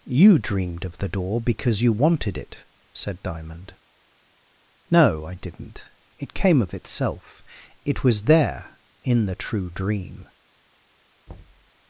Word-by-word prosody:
"You 170 Hz, +8 st, +7 dB
dreamed 95 Hz, -5 st, -4 dB
of 90 Hz, -2 st, -9 dB
the 100 Hz, -, -5 dB
door 100 Hz, +3 st, -3 dB
because 115 Hz, -1 st, 0 dB
you 120 Hz, -2 st, +4 dB
wanted 135 Hz, -, 0 dB
it," -, -, -12 dB, 0.3 s
said 100 Hz, -2 st, -3 dB
Diamond. 80 Hz, 0 st, -11 dB, 1.1 s
"No, 80 Hz, 0 st, +4 dB
I 90 Hz, -, -9 dB
didn't; -, -, -14 dB, 0.3 s
it -, -, -11 dB
came 180 Hz, -7 st, +3 dB
of 95 Hz, -9 st, -3 dB
itself. -, -, -1 dB, 0.4 s
It 145 Hz, -, -3 dB
was 115 Hz, -6 st, +4 dB
there, 155 Hz, +4 st, +2 dB, 0.2 s
in 120 Hz, -4 st, +1 dB
the 95 Hz, -, -5 dB
true 100 Hz, -3 st, -4 dB
dream." 95 Hz, +2 st, -6 dB
105 Hz, 125 wpm, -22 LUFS, 90-125 Hz, 1.1 s, You